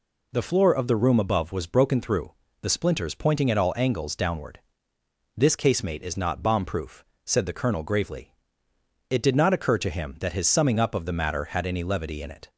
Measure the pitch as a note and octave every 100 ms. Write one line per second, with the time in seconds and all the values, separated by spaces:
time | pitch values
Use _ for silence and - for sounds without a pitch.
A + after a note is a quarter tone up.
0 | _ _ _ B2 - F3+ G3 C3+ B2 A2+
1 | B2 A#2+ F#2+ F#2+ D#2+ F#2+ E2 B2 C3+ B2+
2 | G#2 F#2+ C2 _ _ _ - - F3 E3
3 | E2 - D#3 D3 C3+ G#2 F2+ A2+ C3 F#2+
4 | D2+ - F2 D#2+ - - _ _ _ _
5 | _ _ _ - C#3+ - C#3+ A#2+ F2+ D2+
6 | F2 E2+ F2 C#2+ G2 A2 F2+ F2 C#2 -
7 | _ _ - B2 F2+ - B2+ F#2 D#2 G#2
8 | F#2+ C2+ - _ _ _ _ _ _ _
9 | _ B2+ C3+ B2+ E3+ F#3+ - A2+ F#2+ D#2+
10 | D2 D2+ F#2 F#2 F2 - D3 A2 A2+ G2+
11 | E2+ E2+ D#2 D2 D2+ F2+ F2+ F2+ F2 G2
12 | D#2 D2+ D2 D2 -